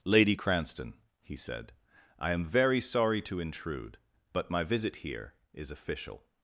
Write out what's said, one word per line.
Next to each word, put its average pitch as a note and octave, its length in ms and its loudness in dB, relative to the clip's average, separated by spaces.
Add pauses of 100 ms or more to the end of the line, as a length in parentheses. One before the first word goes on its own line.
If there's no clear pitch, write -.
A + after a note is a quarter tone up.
"Lady G#2 300 8
Cranston," D#2+ 640 -2 (220)
he - 160 -12
said, A#1 380 -10 (440)
"I E2+ 140 -2
am F2 140 0
very B2+ 340 4
sorry A2 440 0
to F2+ 180 -6
intrude, D2 560 -8 (340)
but - 180 -4
my F2 140 0
visit G#2+ 400 -2
here A#1 300 -8 (180)
is D2 200 -10
official." - 520 -10 (200)